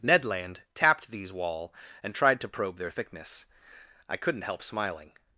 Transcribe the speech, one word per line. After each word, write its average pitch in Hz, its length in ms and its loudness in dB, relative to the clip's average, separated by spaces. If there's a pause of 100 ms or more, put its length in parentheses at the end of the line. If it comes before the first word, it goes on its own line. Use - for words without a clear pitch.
Ned 147 240 6
Land 92 360 -4 (120)
tapped - 360 4
these 98 220 -8
wall 85 420 -4 (280)
and 104 140 -6
tried 135 260 6
to 117 60 -6
probe 98 300 -2
their 87 140 -4
thickness. - 580 -10 (600)
I 87 80 -2
couldn't 131 260 0
help 95 200 -6
smiling. 90 500 -4 (240)